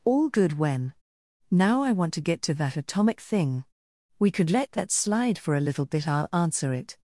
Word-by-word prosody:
"All 280 +6 +3
good 185 - +2
when. 135 -4 -1 0.6
Now 200 +8 +4
I 265 - +1
want 175 -6 0
to 165 - -4
get 170 +2 -2
to 160 - 0
that 145 -1 -3
atomic 205 +9 0
thing. 140 - -2 0.5
We 205 -1 +4
could 180 -2 0
let 260 +6 +1
that 205 -3 -4
slide 215 -1 +2
for 155 - -2
a 145 - +1
little 145 0 -2
bit 155 +2 -3
I'll 150 -1 0
answer 165 -6 0
it." 125 0 -7
170 Hz, 200 wpm, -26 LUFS, 145-210 Hz, 0.6 s, Now